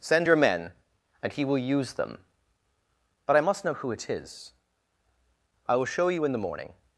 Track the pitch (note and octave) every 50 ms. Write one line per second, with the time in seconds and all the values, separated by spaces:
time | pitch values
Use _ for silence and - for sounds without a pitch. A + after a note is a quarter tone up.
0 | - - D#3+ E3 E3+ E3+ E3 D#3 C#3+ A2+ F#2 E2+ E2+ E2+ - _ _ _ _ _
1 | _ _ _ _ - G2+ - D3 C#3+ C3+ C#3 C3+ B2 C3 C#3 C#3+ C3 A#2 - -
2 | - A1 A1 - _ _ _ _ _ _ _ _ _ _ _ _ _ _ _ _
3 | _ _ _ _ _ - - D3+ D3+ F#3 G3 - - E3+ C#3+ - - B2+ A2 G#2
4 | - - A#2+ D#2+ C#2+ - - - - - _ _ _ _ _ _ _ _ _ _
5 | _ _ _ _ _ _ _ _ _ _ _ _ _ - A#2+ B2+ C3 B2 - -
6 | F3 F3+ F3+ E3 D3+ C#3+ C3 A2+ G2+ F2 D#2 D2 C2+ D2+ D#2 _ _ _ _